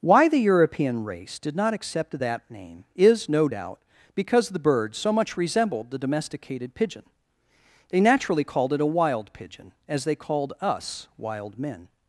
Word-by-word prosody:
Why 200 - +8
the 315 -3 +3
European 160 - +3
race 95 -4 -10
did 150 +2 -7
not 215 +3 +1
accept 160 -5 -6
that 120 -4 -4
name 90 -6 -18
is, 220 +4 +6
no 150 0 +3
doubt, - - -8 0.3
because 235 +4 +2
the 185 -2 -6
bird 120 -8 +1
so 215 - 0
much 220 -2 0
resembled 175 - 0
the 135 - -7
domesticated 135 -3 -5
pigeon; 225 - -3 0.9
they 180 - +1
naturally 205 - +4
called 130 0 -1
it 145 - 0
a - - +3
wild 150 - 0
pigeon, - - -18
as 145 -3 -3
they 150 +1 -1
called 145 -3 -4
us - - -4
wild 105 -1 -9
men. 130 -10 -8
150 Hz, 170 wpm, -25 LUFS, 125-195 Hz, 0.9 s, Why